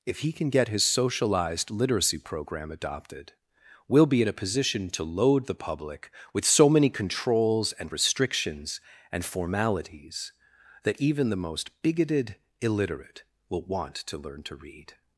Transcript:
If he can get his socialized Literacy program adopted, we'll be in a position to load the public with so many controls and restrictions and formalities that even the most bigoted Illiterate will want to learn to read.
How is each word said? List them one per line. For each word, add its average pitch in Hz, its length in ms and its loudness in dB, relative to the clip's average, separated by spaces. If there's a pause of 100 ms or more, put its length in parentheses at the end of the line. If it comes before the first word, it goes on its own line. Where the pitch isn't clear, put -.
If 123 140 -6
he 156 120 -2
can 156 180 -2
get 127 180 4
his 107 160 0
socialized 98 840 0
Literacy 110 480 0
program 78 540 -8
adopted, 73 640 -10 (540)
we'll 147 200 8
be 131 140 4
in 107 60 4
a 98 60 0
position 98 560 -2
to - 140 -4
load 123 420 2
the 98 80 -6
public 76 560 -8 (240)
with 104 100 0
so - 260 8
many 147 200 6
controls 110 840 0
and 80 200 -10
restrictions 76 880 -2 (320)
and 87 140 -4
formalities 90 1040 -4 (520)
that 107 180 -2
even 139 300 0
the 101 40 0
most 82 360 -6 (120)
bigoted 156 540 -2 (240)
Illiterate 101 640 -4 (260)
will 87 160 -4
want 90 300 -6
to - 220 -10
learn 73 260 -12
to - 120 -14
read. 71 380 -20 (240)